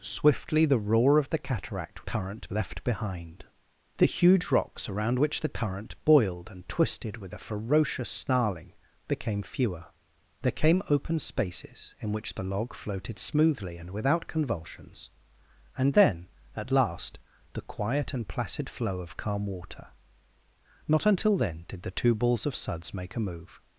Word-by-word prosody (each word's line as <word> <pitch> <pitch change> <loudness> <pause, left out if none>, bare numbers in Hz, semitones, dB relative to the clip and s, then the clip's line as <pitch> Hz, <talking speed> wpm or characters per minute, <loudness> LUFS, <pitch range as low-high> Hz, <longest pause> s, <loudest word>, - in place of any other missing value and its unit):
Swiftly 155 +2 +5
the 140 -5 +3
roar 115 +8 +4
of 145 - -3
the 160 - 0
cataract 125 -9 -6
current 100 +1 -6
left 105 -2 -4
behind; 95 -7 -5 0.5
the - - +6
huge 180 -3 +4
rocks 125 - +1
around 105 +5 -1
which 150 +3 +2
the 155 - -1
current 105 -5 -6
boiled 100 - +4
and 90 -1 -15
twisted 115 - +1
with 95 -4 -11
a - - -11
ferocious 125 +5 +1
snarling 115 - +2 0.3
became 100 -2 -2
fewer; 95 -7 -3 0.6
there - - 0
came 170 +5 +3
open 145 +3 +1
spaces 90 - -1
in 105 - -5
which 110 +1 +1
the - - -6
log 100 +6 -4
floated 100 +1 -7
smoothly 150 - +2
and 85 +1 -12
without 135 - 0
convulsions, 115 - -5 0.7
and 135 +2 +1
then, 90 - +5 0.3
at - - -7
last, - - +1 0.4
the - - -6
quiet 135 +8 -3
and 115 -6 -4
placid 80 - 0
flow 95 -1 -4
of 85 -2 -11
calm 105 -1 -3
water. 95 -3 -10 1.0
Not 155 +7 +3
until 210 0 +4
then 85 - -3
did 90 -1 -10
the 95 - -8
two 120 -1 +4
balls 120 +1 0
of 145 - -1
suds 85 -3 +1
make 90 0 -8
a - - -2
move. 90 -2 -7
110 Hz, 155 wpm, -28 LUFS, 95-145 Hz, 1.0 s, the